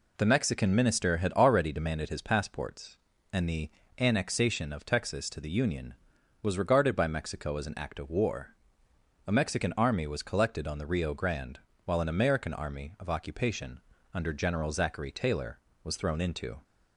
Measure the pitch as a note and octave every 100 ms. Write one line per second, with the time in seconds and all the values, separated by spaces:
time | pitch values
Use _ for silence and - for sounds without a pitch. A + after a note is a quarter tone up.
0 | _ - G#2+ C#3 - A#2 G2 G2+ B2+ -
1 | F2+ F#2+ F#2+ - C3 G#2+ D#2 D2 D#2+ D#2
2 | D#2 D2+ - G#2+ - - A#1+ - - -
3 | _ _ _ F#2+ E2+ E2 D2+ _ _ -
4 | B2 G#2+ F2+ - A#2+ - D2 D2 - A#2+
5 | - C#2+ - - D2+ F#2+ B2 C#2 B1+ -
6 | _ _ _ _ G#2+ F#2 F2+ C3 C#3 G#2
7 | E2 D#2 - - D2+ D2 D2 - D2 -
8 | C#2+ E2+ G#2 C2+ C2+ _ _ _ _ _
9 | _ _ - A2 D3+ A#2 F#2 - A#2+ G2+
10 | D2+ D2 - F#2+ A2 - D2+ D2 D2 F2
11 | D#2 C#2+ F#2 D2+ B1+ C#2 _ _ - E2+
12 | D#2+ E2+ B2+ C3+ - - D2+ C#2 D2 -
13 | F2 D#2+ - - B2 - C2+ B1+ _ _
14 | _ F#2 E2 D2+ F2+ E2+ D#2 E2 E2 -
15 | C#2 - C3 F2 A#1+ - _ _ - -
16 | F2 D#2+ F2+ D#2 A#1 C2 _ _ _